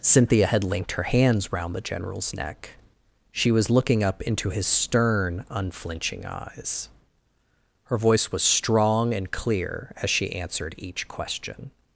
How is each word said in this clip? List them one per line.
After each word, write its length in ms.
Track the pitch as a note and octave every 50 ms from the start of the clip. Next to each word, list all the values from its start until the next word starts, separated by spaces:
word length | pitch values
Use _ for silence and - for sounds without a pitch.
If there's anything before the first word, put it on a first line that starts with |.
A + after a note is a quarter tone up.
Cynthia 460 | - - - C3+ A#2+ - B2 A2 F#2+
had 160 | - A#2 G#2 G#2+
linked 300 | F#2 F#2+ G2 - - -
her 100 | - F2
hands 480 | - - B2 C3 B2+ A#2 G#2 F#2+ - -
round 220 | F2+ E2+ F2 F2+
the 60 | G#2
General's 520 | - - F#2 F#2 F#2 F#2+ F#2+ G2 F#2+ - -
neck; 380 | - C#2+ D2+ - _ - - - - - _ _ _ _ _ _ _ _ _
she 200 | - - - B2
was 180 | A2+ A2 G#2 -
looking 340 | A#2+ B2+ - - B2 G#2+ G#2
up 180 | F#2+ F#2+ - -
into 260 | - A2 - - G2+
his 180 | D#2+ G#2 F#2
stern, 800 | - - - - - - A#2 A#2 A#2 A2 G2+ F#2+ F2+ E2+ F2+ - _
unflinching 760 | - G2+ F#2+ F2+ - - - E2+ E2+ - - - - - -
eyes, 640 | G1+ G1+ G1+ - - - - - - - - - - - _ _ _ _ _ _ _ _ _ _ _ _ _ _ _ _ _ _
her 120 | _ B2+
voice 340 | A2 A2+ A2+ A2 A2 - -
was 100 | - E2+
strong 720 | - - - - - - A2+ A2 G#2+ A2 A2 A2+ A#2 A#2+ A2+
and 180 | G2+ F#2+ -
clear 600 | - - - A#2+ A2 F#2+ E2+ E2 E2 - - - -
as 120 | - - G2
she 220 | - - G2+ -
answered 420 | - F2+ F2 E2+ - - - E2+ -
each 300 | - - F2+ F#2 - -
question. 640 | - - - - - - - - - - - - C#3 _ _ _ _ _